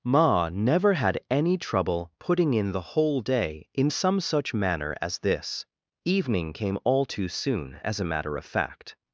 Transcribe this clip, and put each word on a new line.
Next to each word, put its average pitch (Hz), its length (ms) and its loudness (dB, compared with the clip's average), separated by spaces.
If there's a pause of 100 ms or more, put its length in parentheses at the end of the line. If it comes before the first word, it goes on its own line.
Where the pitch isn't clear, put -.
Ma 123 460 4
never 139 440 2
had 120 260 2 (100)
any 165 300 2
trouble 87 580 0
putting 165 380 2
in 101 160 2
the 90 260 -4
whole 151 240 2
day 98 540 -2
in 135 160 2
some 190 280 0
such 151 320 -2
manner 85 480 0
as - 200 -6
this; - 440 -2 (420)
evening 123 480 0
came 101 300 -2
all 135 220 2
too 95 220 -4
soon, 78 560 -4
as 101 160 -4
a 95 60 -2
matter 76 300 -4
of 71 120 -8
fact. - 500 -6 (180)